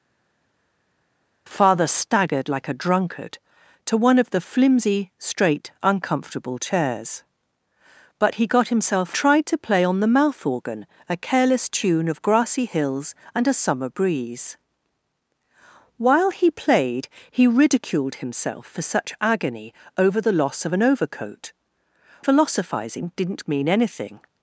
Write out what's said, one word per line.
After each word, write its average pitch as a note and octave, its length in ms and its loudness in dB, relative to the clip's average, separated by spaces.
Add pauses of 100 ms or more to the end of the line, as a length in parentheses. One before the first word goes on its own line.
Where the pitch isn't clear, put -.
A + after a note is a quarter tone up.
(1500)
Father F#3 400 2
staggered D#3 640 -2
like C3+ 180 -4
a - 60 -6
drunkard F3 680 -4 (460)
to A3+ 120 0
one B3+ 220 6
of B3 100 0
the F3 120 0
flimsy, A3 760 2
straight, - 540 -2 (100)
uncomfortable D3 760 -2
chairs. B2 680 -4 (960)
But - 160 0
he A3+ 100 0
got B3 220 2
himself G#3 480 -2
tried D4 340 2
to E4 100 -2
play F#3+ 260 0
on F#3 160 2
the G#3 80 2
mouth C4+ 400 2
organ A#2 400 -6 (220)
a F3 80 -2
careless B3+ 520 0
tune E3 380 0
of D#3+ 140 -4
grassy A#3 440 0
hills C#3+ 480 -4 (220)
and A#3+ 120 0
a C#4 60 2
summer C3 360 -2
breeze. B2+ 680 -4 (1400)
While D4+ 340 4
he F4 200 2
played C3 580 0 (220)
he B3+ 160 4
ridiculed A#3 680 2
himself A#2+ 500 -8
for - 160 -12
such - 400 -4
agony C3 520 -2 (240)
over F#3+ 240 2
the G#3+ 120 0
loss D3 320 0
of D#3+ 80 -2
an F#3+ 100 0
overcoat, E3 680 -2 (680)
philosophizing F3 960 0
didn't F#3 320 -6
mean C#3+ 200 0
anything. E3+ 560 -2 (180)